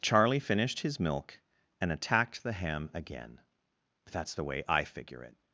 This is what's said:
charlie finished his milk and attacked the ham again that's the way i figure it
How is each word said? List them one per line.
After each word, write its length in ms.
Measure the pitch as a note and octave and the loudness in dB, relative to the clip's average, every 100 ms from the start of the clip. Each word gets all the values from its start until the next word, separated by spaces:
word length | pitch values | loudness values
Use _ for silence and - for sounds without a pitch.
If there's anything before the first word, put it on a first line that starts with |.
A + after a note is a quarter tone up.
charlie 380 | - G#2+ A2+ C#3 | 6 6 6 4
finished 400 | - G#2 B2 - | 2 2 2 0
his 200 | D#3 C#3+ | -4 0
milk 400 | E2 C#2+ - - _ _ _ _ | 0 0 -4 -20 _ _ _ _
and 120 | F2+ | -2
attacked 500 | D#2 - A2+ A#2 - | -2 2 2 2 -4
the 120 | A#2+ | -6
ham 360 | F#2+ F2 D2+ D2+ | -4 -2 -2 -4
again 480 | E2+ - C2+ A#1 A#1 _ _ _ _ _ _ - | -8 -10 -12 -12 -18 _ _ _ _ _ _ -8
that's 220 | F#2 D#2+ | -6 -6
the 100 | - | -6
way 200 | C#2+ C#2 C#2 | -4 -4 2
i 200 | D2+ C#2+ | 0 0
figure 360 | D2+ - B1 | -10 -14 -16
it 140 | B1 B1 _ | -16 _ _